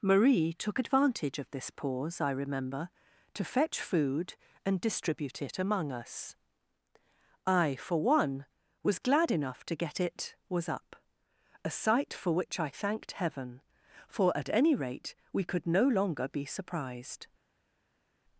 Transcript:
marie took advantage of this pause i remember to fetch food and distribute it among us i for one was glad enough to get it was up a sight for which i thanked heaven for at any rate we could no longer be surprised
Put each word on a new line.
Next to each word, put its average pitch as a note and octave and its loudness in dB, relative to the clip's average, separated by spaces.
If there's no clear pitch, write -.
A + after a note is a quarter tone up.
marie G3 6
took G#3 -2
advantage C4 2
of C3+ -8
this - -8
pause C#3 -4
i C#3+ 2
remember C3+ -4
to - -6
fetch - 0
food D3+ 0
and G3 2
distribute D#3+ -2
it C3+ -6
among F#3 0
us - -10
i F3 4
for D#3+ -2
one D#3+ 2
was G3+ 0
glad C#4+ 2
enough C#3+ -2
to D#3+ -6
get D#3 -4
it - -4
was F3 -2
up - -6
a D3+ -2
sight - 0
for - -2
which - -2
i D#3 0
thanked G#3 -4
heaven B2+ -4
for - 2
at - -4
any C#4+ 6
rate C3 -6
we G3 0
could - -2
no F#3 4
longer F#3+ 0
be C#3+ -4
surprised C3 -8